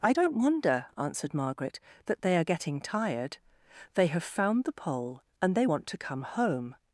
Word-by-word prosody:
"I 215 +4 +7
don't 315 -4 +4
wonder," 275 - +3
answered 145 +1 -3
Margaret, 135 -1 -3 0.3
"that 215 - -1
they 185 -3 +4
are 165 - +4
getting 155 -4 -1
tired; 175 - -2 0.6
they 185 -2 +6
have 170 +1 -1
found 210 +8 +2
the 320 - -2
pole, 125 - -5 0.2
and 185 0 +4
they 240 +3 +5
want 150 - +2
to - - -6
come 135 0 -6
home. 135 - -1
175 Hz, 180 wpm, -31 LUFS, 135-220 Hz, 0.6 s, I